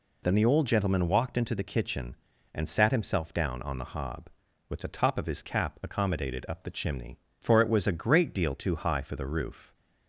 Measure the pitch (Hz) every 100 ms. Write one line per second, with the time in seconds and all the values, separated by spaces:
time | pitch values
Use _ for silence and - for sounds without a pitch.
0 | _ _ - 101 113 147 135 110 98 95
1 | 87 101 127 123 117 98 95 120 - 73
2 | 60 - _ _ _ - 78 - 107 120
3 | - 87 78 - 73 62 71 67 62 78
4 | 67 - - - _ _ _ - 87 -
5 | 131 120 80 76 - 113 87 - 90 -
6 | 98 78 69 64 - 82 - - 82 67
7 | 60 - _ _ - 110 113 110 95 85
8 | 110 160 165 101 80 67 101 82 85 71
9 | 67 69 69 80 58 - - _ _ _